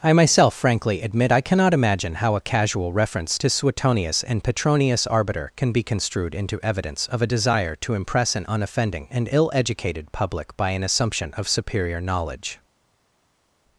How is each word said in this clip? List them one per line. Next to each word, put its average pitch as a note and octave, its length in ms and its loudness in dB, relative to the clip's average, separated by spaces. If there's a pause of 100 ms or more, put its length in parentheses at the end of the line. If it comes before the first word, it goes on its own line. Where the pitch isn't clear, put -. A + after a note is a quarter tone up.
I D#3+ 100 6
myself E3 420 6
frankly A2+ 480 0
admit A#2 280 2
I B2 100 6
cannot F#3 340 4
imagine G2 400 2
how A2 200 2
a G2 60 -2
casual G#2 500 0
reference F#2 460 -2
to - 140 0
Suetonius A#2+ 720 0
and A#2 180 -2
Petronius C#3 640 2
Arbiter G2+ 520 0
can B2 160 0
be A#2 100 2
construed F#2 520 -4
into G2 260 -4
evidence G2 460 -4
of A#2 140 -2
a A#2 60 2
desire G#2+ 520 0
to - 180 -4
impress A2 400 0
an F#2 120 -6
unoffending G#2 600 -2
and A#2+ 220 -2
ill D#3 240 4
educated A2+ 560 -2
public - 440 -6
by G2 140 -2
an F#2+ 140 -2
assumption G2 500 -2
of G2+ 160 -6
superior F2 500 -2
knowledge. F2 600 -6 (1200)